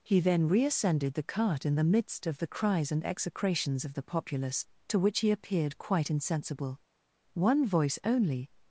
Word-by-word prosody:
He 195 Hz, -3 st, +4 dB
then 175 Hz, -2 st, +3 dB
reascended 180 Hz, -, +2 dB
the 155 Hz, -, -3 dB
cart 195 Hz, -5 st, -1 dB
in 145 Hz, -1 st, +2 dB
the 155 Hz, -, +2 dB
midst 200 Hz, +7 st, +1 dB
of 155 Hz, -4 st, -3 dB
the 165 Hz, -, -3 dB
cries 180 Hz, -6 st, 0 dB
and 155 Hz, +1 st, -1 dB
execrations 170 Hz, -7 st, -1 dB
of 140 Hz, -, -8 dB
the 140 Hz, -, -6 dB
populace, 140 Hz, -5 st, -3 dB, 0.2 s
to 205 Hz, -, +2 dB
which 205 Hz, +3 st, +3 dB
he 215 Hz, -1 st, +3 dB
appeared 175 Hz, -8 st, -2 dB
quite 190 Hz, -8 st, -1 dB
insensible. 145 Hz, -3 st, -3 dB, 0.5 s
One 255 Hz, +11 st, +3 dB
voice 160 Hz, -, +1 dB
only 175 Hz, -, 0 dB
165 Hz, 170 wpm, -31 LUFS, 145-200 Hz, 0.5 s, He